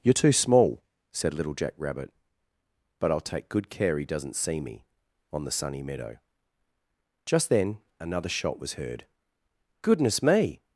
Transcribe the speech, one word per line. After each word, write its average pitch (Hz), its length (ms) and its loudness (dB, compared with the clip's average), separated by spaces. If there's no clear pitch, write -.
"You're 123 100 6
too 143 220 6
small," 123 500 4
said - 220 -2
Little 76 200 -6
Jack 73 240 -6
Rabbit, 69 360 -8
"but 82 120 0
I'll 78 100 0
take - 280 -10
good 104 200 -2
care 85 300 -2
he 73 60 -6
doesn't 69 300 -6
see 80 260 -4
me, 58 240 -12
on 73 120 -6
the 67 60 -6
Sunny 69 320 -6
Meadow." 62 360 -10
Just - 260 2
then 107 300 2
another 87 300 -4
shot - 300 -4
was - 140 -8
heard. 62 320 -8
"Goodness 156 400 2
me!" 147 400 2